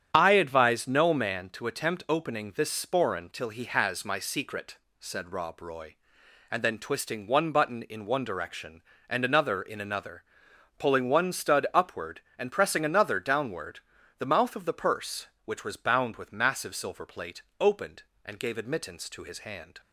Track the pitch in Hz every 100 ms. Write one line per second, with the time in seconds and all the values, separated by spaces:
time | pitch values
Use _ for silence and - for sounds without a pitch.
0 | _ 156 180 202 170 135 120 117 - 135
1 | 170 151 104 95 92 - 117 - 156 175
2 | - 160 156 113 104 98 151 - - 180
3 | 143 90 87 - 120 107 117 127 104 90
4 | 104 98 - - 131 90 - - _ _
5 | - 104 87 92 82 - 85 82 80 _
6 | _ _ - _ _ 117 117 110 - 139
7 | - 110 101 139 160 147 147 120 - 110
8 | 101 131 117 92 85 - 80 80 _ _
9 | - 123 127 147 143 95 - 107 104 101
10 | - 87 _ _ _ - _ _ 143 135
11 | 123 151 180 - - 143 135 - - -
12 | 80 - _ - 127 - 196 - 151 185
13 | 180 98 135 143 131 85 76 - _ _
14 | _ _ 135 160 247 214 165 - 180 -
15 | - - - _ - 107 110 98 117 123
16 | 123 101 92 104 127 131 101 - 98 -
17 | 82 - 87 - _ _ 202 202 80 -
18 | _ _ - 101 120 113 107 165 - 85
19 | - - 82 87 110 98 80 - _